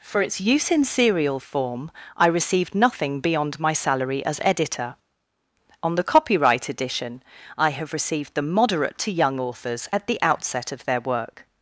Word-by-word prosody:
For 205 -1 0
its 190 - -4
use 265 - +3
in 310 -4 +5
serial 185 - +2
form 130 +2 -5 0.3
I - - +6
received 175 +2 +1
nothing 160 - +1
beyond 150 -2 -1
my 155 0 +1
salary 135 -2 -1
as 150 - -3
editor. 160 -10 0 0.9
On 165 0 -1
the 180 - +1
copyright 185 - +4
edition 125 -1 -5 0.3
I 155 0 +4
have 150 +1 -8
received 155 -2 -3
the 150 - -1
moderate 180 - +1
to 215 - -1
young 135 -6 +1
authors 120 -1 -6
at 200 0 -2
the 235 -2 -2
outset 125 -1 0
of 140 -3 -11
their 125 -3 0
work. 120 -2 -5
155 Hz, 165 wpm, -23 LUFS, 130-185 Hz, 0.9 s, I